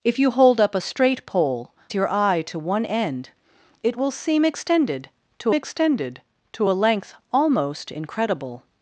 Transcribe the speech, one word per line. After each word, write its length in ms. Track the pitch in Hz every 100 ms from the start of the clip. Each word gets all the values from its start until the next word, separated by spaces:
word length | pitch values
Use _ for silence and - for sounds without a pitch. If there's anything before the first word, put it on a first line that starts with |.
If 140 | 233 233
you 140 | 269
hold 280 | 233 254 226
up 140 | 208
a 80 | 190
straight 440 | - - 262 262
pole, 460 | - 190 147 123 123 _ _
your 180 | 196 190
eye 320 | 202 202 175 160
to 120 | 165
one 260 | 156 208
end, 460 | 226 220 196 131 127 _ _ _ _ _
it 140 | 226 240
will 140 | 277
seem 340 | 269 - 311
extended 640 | 320 - - 330 247 135 135 _ _ _
to 160 | 233
extended 680 | 214 - - 320 240 131 123 _ _ _
to 160 | - 196
a 40 |
length 420 | 190 214 214 - - _
almost 600 | 254 311 226 143 147 -
incredible. 720 | - 156 - 220 156 131 120 _ _